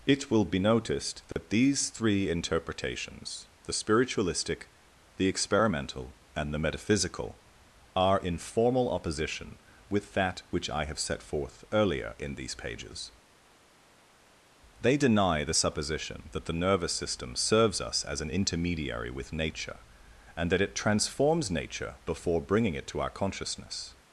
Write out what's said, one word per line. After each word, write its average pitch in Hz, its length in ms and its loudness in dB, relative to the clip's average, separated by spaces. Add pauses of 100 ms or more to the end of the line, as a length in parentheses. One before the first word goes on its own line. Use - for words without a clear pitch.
It 139 240 2
will 107 140 6
be 85 120 0
noticed 101 680 2
that - 240 -6
these 135 380 4
three 101 380 2
interpretations, - 1200 -4 (160)
the - 80 -6
spiritualistic, 107 960 0 (460)
the 95 100 4
experimental, 80 880 0 (200)
and 76 160 -2
the 76 80 -2
metaphysical, 80 800 0 (580)
are 95 220 6
in 85 220 -2
formal 123 500 2
opposition - 680 -4 (320)
with 101 220 -2
that 92 360 0
which 87 220 -2
I 76 140 -2
have 73 120 -8
set - 240 -4
forth - 500 -6
earlier 73 460 2
in 71 160 -6
these 65 220 -8
pages. - 560 -10 (1700)
They 127 160 4
deny 101 460 4
the 73 100 -2
supposition - 760 -2
that 80 140 -6
the 82 160 -4
nervous 90 320 2
system - 420 -6
serves 110 460 4
us - 240 -4
as - 160 -6
an 78 100 -4
intermediary 82 800 -2
with 67 220 -8
nature, - 480 -6 (560)
and 85 160 0
that 92 100 4
it 98 140 -2
transforms 131 720 2
nature - 460 -4 (100)
before 82 340 0
bringing 98 340 2
it 67 140 -6
to 73 120 -4
our 67 100 -2
consciousness. - 840 -6 (160)